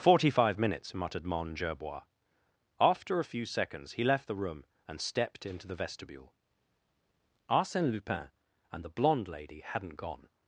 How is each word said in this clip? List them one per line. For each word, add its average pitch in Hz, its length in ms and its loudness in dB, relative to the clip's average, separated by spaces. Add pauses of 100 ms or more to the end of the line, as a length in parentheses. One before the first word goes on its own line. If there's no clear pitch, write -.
"Forty 160 300 8
five 107 260 4
minutes," 101 380 -2
muttered 87 300 -4
Mon. 82 280 -2
Gerbois. 78 480 -6 (800)
After 180 400 4
a 160 40 -2
few 117 220 -4
seconds, 85 460 -4
he 117 120 -4
left 131 220 2
the 113 80 -6
room 87 320 -6 (220)
and 78 120 -10
stepped - 460 -4
into 92 220 -10
the 90 80 -6
vestibule. 73 580 -10 (1120)
Arsène 170 440 2
Lupin 95 400 -4 (400)
and 82 140 -10
the 82 40 -10
blonde 123 380 0
lady 78 320 -12
hadn't 82 380 -8
gone. 71 320 -10 (180)